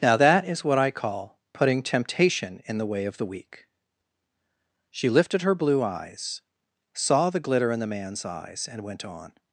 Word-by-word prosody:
Now 115 - +6
that 155 +9 +7
is 170 -2 -5
what 140 -3 +3
I 135 0 +3
call - - -7
putting 130 -2 +2
temptation 130 - +1
in 110 - -5
the 110 - -2
way 100 -2 -4
of 100 - -6
the 115 - -4
weak." 95 -2 -14 1.2
She - - -1
lifted 180 +2 +3
her 195 +1 +3
blue 145 -6 +2
eyes, 90 -8 -6 0.5
saw 180 - +3
the 185 - -1
glitter 125 -5 +1
in 115 - -2
the 110 - -4
man's 100 -1 -7
eyes 85 -3 -8
and 110 -2 -11
went 100 -2 -10
on. - - -14
125 Hz, 185 wpm, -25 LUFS, 105-155 Hz, 1.2 s, that